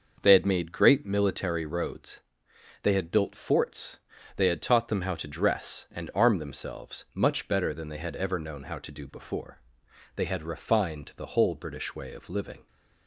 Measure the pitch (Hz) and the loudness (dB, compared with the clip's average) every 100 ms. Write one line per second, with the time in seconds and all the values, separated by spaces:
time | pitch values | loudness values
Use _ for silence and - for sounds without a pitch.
0 | _ _ 101 95 92 92 82 - 107 139 | _ _ 8 8 8 0 -2 4 6 6
1 | 101 101 101 - 92 82 78 85 82 - | 2 2 2 0 -2 -2 -2 -2 -4 -6
2 | - - _ _ _ _ - - 104 98 | -12 -14 _ _ _ _ -20 -2 0 0
3 | 82 107 101 - - 151 - - - - | 2 2 2 -6 0 2 2 -2 -6 -8
4 | _ - - - 92 87 - 120 - 101 | _ -20 -16 0 2 2 2 2 4 -2
5 | 90 85 73 76 98 - - - - 90 | -2 -4 -6 0 0 2 -2 -4 -4 -10
6 | 82 - 120 95 73 - - 55 - - | -6 2 2 2 -4 -6 -6 -8 -8 -10
7 | - 92 127 147 - 98 87 76 78 76 | -8 0 0 0 -2 -2 0 -4 -6 -6
8 | 85 - 92 90 80 71 73 80 - 73 | -6 -4 -2 -2 -4 -8 -8 -10 -8 -10
9 | 69 - - 92 - - _ _ _ - | -10 -12 -6 -6 -6 -18 _ _ _ -20
10 | - - 87 90 80 80 - 110 90 78 | -14 -4 -2 -2 -4 -8 2 2 2 -4
11 | 73 - 80 - 104 80 80 76 - 76 | -12 -12 -4 2 2 0 -8 -8 -8 -8
12 | 67 - - 92 78 - _ _ _ _ | -10 -10 -6 -6 -6 -14 _ _ _ _